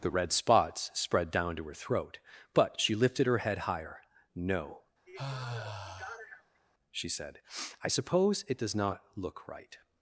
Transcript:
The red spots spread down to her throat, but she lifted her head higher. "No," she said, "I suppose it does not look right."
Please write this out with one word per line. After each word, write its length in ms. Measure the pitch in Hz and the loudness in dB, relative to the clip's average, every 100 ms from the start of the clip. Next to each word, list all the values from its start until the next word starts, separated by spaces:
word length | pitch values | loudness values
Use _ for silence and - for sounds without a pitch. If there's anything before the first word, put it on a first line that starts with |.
The 80 | 90 | 2
red 240 | 90 87 | 0 2
spots 560 | - - 110 82 - - | 0 8 6 6 -4 -8
spread 340 | - - 98 82 | -6 0 0 2
down 260 | 90 87 82 | 0 0 -4
to 60 | |
her 120 | 78 | -8
throat, 420 | - - 110 78 - - - - | -12 -2 -2 -2 -14 -20 -20 0
but 260 | - - - | 4 4 2
she 140 | - | 0
lifted 320 | 107 127 - 127 | 4 2 4 2
her 100 | 120 | 2
head 320 | 110 98 - | 0 -2 -2
higher. 320 | 85 80 - _ _ _ | -4 -6 -14 _ _ _
"No," 480 | 87 90 95 73 - _ _ - - 135 131 123 120 107 101 95 92 - 453 - - _ _ _ _ _ | -6 0 0 -2 -12 _ _ -20 -10 -8 -6 -6 -6 -8 -10 -12 -12 -12 -12 -16 -20 _ _ _ _ _
she 160 | - 85 | -10 -8
said, 320 | - 76 73 - - - - | -8 -10 -12 -16 -12 -12 -6
"I 60 | 139 | -2
suppose 560 | - - 175 196 196 - | 0 2 4 4 2 -2
it 80 | 127 | -2
does 180 | 110 107 | 0 0
not 260 | 101 95 _ - | 0 -2 _ -8
look 320 | 87 - - | -8 -8 -14
right." 300 | 73 - - _ _ | -14 -16 -20 _ _